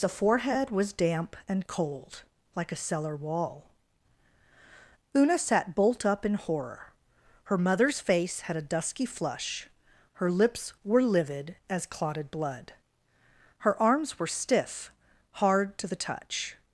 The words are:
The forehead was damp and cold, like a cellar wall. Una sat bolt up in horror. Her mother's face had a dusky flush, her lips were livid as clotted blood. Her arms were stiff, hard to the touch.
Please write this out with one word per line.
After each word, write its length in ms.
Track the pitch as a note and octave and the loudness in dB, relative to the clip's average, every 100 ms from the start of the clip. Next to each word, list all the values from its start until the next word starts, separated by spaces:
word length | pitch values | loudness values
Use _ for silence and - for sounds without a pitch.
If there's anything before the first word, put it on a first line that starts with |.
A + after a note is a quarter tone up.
The 80 | F#3+ | -4
forehead 600 | - G3+ A#3+ B3 C4 C4+ | 0 2 2 2 -2 0
was 220 | G3 G3+ | 0 -2
damp 420 | - E3+ E3 E3+ - - | 0 0 0 -6 -12 -4
and 220 | F#3+ - | -4 -2
cold, 560 | - D#3 C3+ - - _ _ _ F3+ | -4 -4 -4 -14 -20 _ _ _ -8
like 160 | E3+ | -6
a 100 | E3 | -8
cellar 360 | - E3 D#3 D3+ | -4 -4 -4 -6
wall. 520 | D3+ E3 D#3 C#3+ _ _ _ _ _ _ _ _ _ _ - - - _ _ | -6 -4 -4 -6 _ _ _ _ _ _ _ _ _ _ -20 -20 -20 _ _
Una 240 | C#4 C#4+ F4 | 4 4 4
sat 380 | - G3+ F#3 E3+ | 4 2 2 2
bolt 300 | G3+ B3 G#3 | 2 2 0
up 180 | G3+ | 0
in 120 | G#3+ G#3 | -2 -4
horror. 580 | - D#3+ B2 G#2+ - _ _ _ _ _ | -2 -4 -4 -12 -18 _ _ _ _ _
Her 140 | - F#3+ | -2 2
mother's 420 | F3+ F#3 C4+ - | 2 4 2 2
face 420 | - F3 F3+ - | 2 2 0 -6
had 140 | - D#3+ | -6 -6
a 140 | D3 | -2
dusky 340 | E3 - - | -4 -4 -6
flush, 640 | B3 - D#3 A#2+ - - - _ _ _ _ | -6 -4 -6 -4 -8 -8 -12 _ _ _ _
her 180 | - F3+ | -2 0
lips 400 | F3+ A#3 - - - G3+ | 4 4 2 -14 -12 2
were 180 | A#3+ | 4
livid 520 | B3+ F#3 C#3+ C#3+ D3 F3+ - | 4 2 2 -6 -10 -16 -6
as 180 | F#3 - | -6 -6
clotted 460 | - D#3 D3+ C#3+ | -6 -4 -4 -8
blood. 400 | D#3 D3 B2 - - _ _ _ _ _ _ _ _ | -6 -6 -6 -16 -20 _ _ _ _ _ _ _ _
Her 240 | G#3+ G3+ | 2 4
arms 360 | A3+ C#4+ D4+ - | 4 4 0 -6
were 100 | E3 | -6
stiff, 640 | - - A3+ B2+ - - _ _ _ _ | -6 2 2 2 -10 -16 _ _ _ _
hard 460 | - G3 G3 G3 - | 0 4 4 0 -6
to 80 | F#3 | -8
the 100 | F3+ | -6
touch. 580 | - - - - - - _ | -6 -8 -8 -8 -8 -12 _